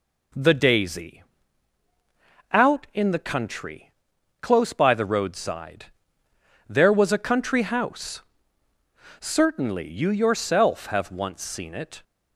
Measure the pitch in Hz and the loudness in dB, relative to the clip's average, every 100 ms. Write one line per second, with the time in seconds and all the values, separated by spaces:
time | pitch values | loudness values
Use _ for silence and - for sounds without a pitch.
0 | _ _ _ 131 139 143 139 117 92 85 | _ _ _ 0 2 4 4 2 0 -8
1 | 85 - _ _ _ _ _ _ _ _ | -14 -20 _ _ _ _ _ _ _ _
2 | _ _ _ _ _ 202 262 294 - - | _ _ _ _ _ 4 4 4 -4 -2
3 | 208 170 - 135 110 - 85 78 _ _ | -2 -2 -4 -6 -4 -10 -12 -16 _ _
4 | _ _ _ _ - 233 240 - 139 113 | _ _ _ _ 2 2 2 4 4 4
5 | 101 104 98 - - 82 82 85 - _ | 2 0 -2 -6 -10 -10 -12 -18 -20 _
6 | _ _ _ _ _ _ - 104 185 208 | _ _ _ _ _ _ -4 4 6 6
7 | 196 208 - 247 - 254 196 247 226 - | 2 0 0 -2 0 -2 0 -4 -6 -8
8 | - - _ _ _ _ _ _ _ _ | -14 -14 _ _ _ _ _ _ _ _
9 | - - - - 320 311 123 92 78 87 | -20 -16 -4 2 2 2 -4 -4 -8 -4
10 | 175 208 226 226 - 175 208 - - 104 | -4 0 0 -2 0 2 2 0 -4 -4
11 | 95 92 98 - - - 82 90 156 - | -4 -6 -8 -8 -12 -12 -10 -12 -14 -16
12 | _ _ _ | _ _ _